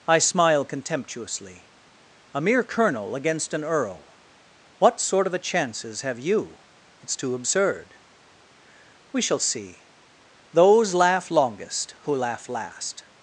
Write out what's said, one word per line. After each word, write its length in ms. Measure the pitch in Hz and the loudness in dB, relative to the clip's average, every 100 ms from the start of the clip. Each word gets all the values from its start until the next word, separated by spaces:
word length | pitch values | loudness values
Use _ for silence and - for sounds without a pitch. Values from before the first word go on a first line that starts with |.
| - | 4
I 100 | 160 | 4
smile 480 | - 185 165 147 | 4 4 4 4
contemptuously. 1040 | 131 143 - 156 117 120 107 - 98 90 - _ _ _ _ _ _ | 0 -8 -6 -6 -6 -12 -10 -10 -12 -20 -20 _ _ _ _ _ _
"A 80 | 143 | -4
mere 220 | 170 254 | 0 0
Colonel 540 | - - 220 120 101 | 0 0 0 0 -6
against 380 | 127 151 160 - | -4 -2 -2 -4
an 120 | 160 | -6
Earl! 520 | 151 160 110 85 - - - _ _ _ _ _ | -2 0 -2 -8 -18 -20 -20 _ _ _ _ _
What 240 | 208 - | 4 4
sort 260 | - 190 190 | 0 0 0
of 60 | |
a 60 | 180 | -2
chances 640 | - 180 135 110 117 107 | -2 -2 -2 -6 -10 -8
have 160 | 135 117 | -8 -6
you? 400 | 147 208 87 - _ _ _ _ | 0 0 -2 -14 _ _ _ _
It's 160 | - - | -10 -6
too 180 | 135 | -4
absurd." 600 | 127 123 190 196 92 78 - _ _ _ _ _ _ - - - _ _ | -4 -2 0 0 -2 -10 -20 _ _ _ _ _ _ -20 -20 -20 _ _
"We 100 | 262 | -4
shall 180 | - 151 | 0 0
see. 520 | - 120 98 87 - _ _ _ _ _ _ | 0 -4 -10 -18 -20 _ _ _ _ _ _
Those 400 | 160 185 220 214 | 6 8 8 4
laugh 360 | 175 180 185 - | 2 4 2 2
longest 680 | 160 131 101 82 - - - | 2 2 -2 -10 -8 -8 -10
who 120 | - | -4
laugh 320 | 139 120 113 - | -2 -2 -6 -8
last." 560 | 120 95 - - - - _ | -8 -8 -10 -12 -12 -20 _